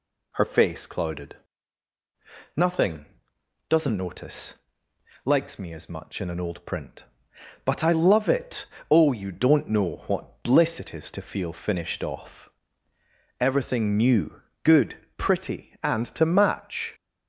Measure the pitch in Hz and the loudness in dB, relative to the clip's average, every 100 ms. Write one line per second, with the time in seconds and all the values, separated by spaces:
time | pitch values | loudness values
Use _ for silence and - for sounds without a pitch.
0 | _ _ _ - 104 - 98 82 - - | _ _ _ -2 2 4 2 2 -4 -2
1 | 80 73 71 - _ _ _ _ _ _ | -4 -4 -12 -16 _ _ _ _ _ _
2 | _ _ - - - - 175 - 107 78 | _ _ -20 -20 -10 0 0 2 -2 -2
3 | - _ _ _ _ _ _ 160 139 98 | -16 _ _ _ _ _ _ 0 0 -2
4 | 92 - 78 - - - _ _ _ _ | -4 -8 -6 -4 -6 -8 _ _ _ _
5 | _ - - 143 - - 90 80 - 82 | _ -8 0 0 0 -8 -8 -8 -8 -10
6 | - - 90 87 87 82 - 87 69 - | -10 -8 -4 -4 -4 -6 -6 -6 -6 -18
7 | - _ _ - - - - 185 165 160 | -20 _ _ -20 -20 -4 -2 0 2 4
8 | 175 214 202 127 - - - - - 160 | 4 4 2 -2 -2 -8 -8 -20 2 4
9 | 151 117 98 87 127 147 147 107 92 76 | 4 0 -6 -2 2 2 2 0 0 -4
10 | - 95 - _ 117 139 160 - - 80 | -4 -4 -4 _ 2 4 4 0 -6 -8
11 | - - - 101 87 - - 90 82 - | -8 -8 -6 -6 -6 -4 -4 -2 -4 -4
12 | 82 71 - - - _ _ _ _ _ | -4 -6 -12 -20 -20 _ _ _ _ _
13 | _ _ _ _ 131 135 - 120 107 104 | _ _ _ _ 0 0 0 0 0 2
14 | 120 117 - - _ _ - 160 98 - | 4 2 0 -10 _ _ 4 4 4 -6
15 | _ - - 185 - 90 _ _ 151 113 | _ -6 -2 0 -2 -6 _ _ -2 -2
16 | 123 - 160 185 196 78 - - - - | -2 0 2 4 2 0 -8 -8 -8 -12
17 | _ _ | _ _